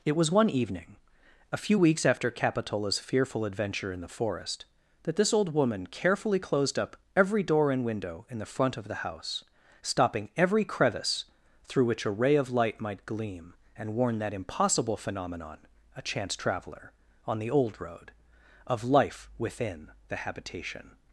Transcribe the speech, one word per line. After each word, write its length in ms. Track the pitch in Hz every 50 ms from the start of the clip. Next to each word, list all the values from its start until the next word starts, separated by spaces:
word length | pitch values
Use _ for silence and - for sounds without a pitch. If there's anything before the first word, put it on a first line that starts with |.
| _
It 120 | 151 147
was 160 | 165 170 151
one 180 | 180 214 226 202
evening, 460 | - 131 120 98 95 85 - - 101 - _ _ _ _ _ - _ _ _ _
a 60 | -
few 200 | - - - 208
weeks 300 | 202 175 156 160 160 -
after 260 | 143 123 - - 120
Capitola's 680 | - - - 120 - 120 - - 113 104 104 101 95 -
fearful 460 | - - - 131 131 - - 113 110
adventure 460 | 104 95 104 107 98 92 - - 98
in 80 | 92 90
the 80 | 87
forest, 580 | 87 - - 120 107 90 85 90 - - - - _ _ _ _ _ _ _ -
that 140 | 165 156
this 160 | - 214 202 226
old 200 | 214 208 170 143
woman 340 | 151 139 120 107 98 92
carefully 520 | - - - - 175 196 - - 220 196 185
closed 400 | 185 - 165 143 139 123 - 123
up 160 | 104 - - - _ _ _
every 260 | 185 196 190 214 214 180
door 260 | - 156 151 151 143
and 140 | 131 127 123
window 420 | 117 110 104 92 90 82 85 104 _
in 100 | 127 110
the 60 | 98
front 320 | - - - 135 131 127
of 100 | 120 104
the 160 | 104 98 - -
house, 400 | 92 80 78 - - - - - _ _ _ _ _ - _ -
stopping 480 | - - - 127 107 - 110 101 - _
every 260 | - 180 180 202 220 202
crevice 600 | - - - 147 120 101 85 - - - - - _ _ _ _ _ _ _ _
through 180 | - - 139 127
which 220 | 117 113 - -
a 60 | 113
ray 260 | 101 104 120 139 147
of 120 | 147 135 127
light 300 | 123 120 117 110 - -
might 260 | 110 107 101 - _
gleam 500 | - 113 107 110 104 92 87 82 87 - _ _ _ _
and 180 | - 113 107 107
warn 260 | 117 127 120 113 107
that 140 | 107 104 101
impossible 600 | 95 92 - - - 196 196 - - 123 113 107
phenomenon, 640 | - - 113 98 98 90 87 87 85 80 78 78 - - _ _ _ _ _ _
a 40 | 135
chance 360 | - - - 120 101 92 -
traveler, 560 | - - 117 95 87 - - - - - - _ _ _ _ _ _ _
on 120 | - 113 110
the 120 | 107 117
old 300 | 131 147 127 110 101 -
road, 320 | 85 85 85 - - - - _ _ _ _ _ _ - - - -
of 180 | - 127 110 117
life 440 | 123 139 139 110 82 - - - - -
within 540 | - 117 - - - 123 107 87 76 80 - - _ _
the 100 | _ 101
habitation. 760 | - - 98 87 - - - - 90 - - - - - - - _ _ _